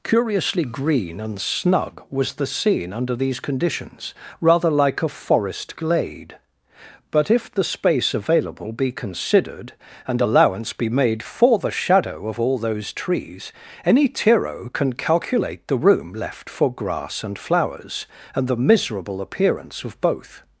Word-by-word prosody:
Curiously 210 -6 +1
green 125 - -2
and 110 -2 -6
snug 180 - 0
was 135 -1 -1
the 140 - -3
scene 195 - 0
under 125 +4 -3
these 130 0 -2
conditions, 145 +5 -4 0.3
rather 165 0 +5
like 145 0 +2
a 160 - +1
forest 100 -8 -1
glade; 165 +1 -3 0.7
but 150 +3 +2
if 230 +1 +2
the 195 - 0
space 155 -5 +1
available 110 -2 0
be 130 +3 -1
considered 100 -7 -1 0.3
and - - -1
allowance 100 +4 +3
be 115 - -2
made 115 -3 +1
for 235 - +4
the - - -2
shadow 185 - +1
of 110 +2 -5
all 130 +3 +1
those 110 -3 -4
trees, 180 - -5 0.3
any 275 +3 +6
tiro 225 - +1
can 135 +1 -1
calculate 170 - -1
the 135 - +1
room 140 - +3
left 110 - -8
for - - 0
grass - - -5
and 100 -2 -6
flowers - - -2 0.3
and 130 -1 -1
the 130 -2 0
miserable 105 - +2
appearance 95 - -1
of - - -10
both. - - -2
135 Hz, 145 wpm, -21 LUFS, 115-170 Hz, 0.7 s, any